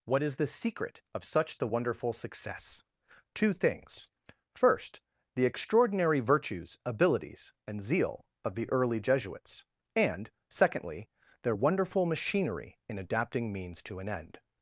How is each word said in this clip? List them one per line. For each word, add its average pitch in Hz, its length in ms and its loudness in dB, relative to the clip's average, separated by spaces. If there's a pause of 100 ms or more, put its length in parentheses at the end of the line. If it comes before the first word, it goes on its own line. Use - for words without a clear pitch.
What 135 180 2
is 147 140 -2
the 151 100 0
secret - 560 -6 (100)
of - 100 -6
such - 360 0
the 127 80 0
wonderful 117 480 -2
success? - 720 -10 (500)
Two 214 180 2
things: - 560 -2 (480)
first, - 460 2 (340)
the 127 80 4
extraordinary 185 760 2
virtues, 110 680 0
abilities, 120 640 0 (160)
and 107 140 -6
zeal 104 420 0 (180)
of 98 140 -4
the 113 140 -4
early 120 320 2
Jesuits; - 640 -2 (280)
and, 107 360 0 (200)
secondly, 95 600 0 (320)
their 120 120 2
wonderful 180 540 2
machinery 147 720 -2 (100)
in 104 120 -6
adapting 113 520 -2
means 90 300 -8
to 92 160 -10
an 95 100 -6
end. 82 320 -8 (220)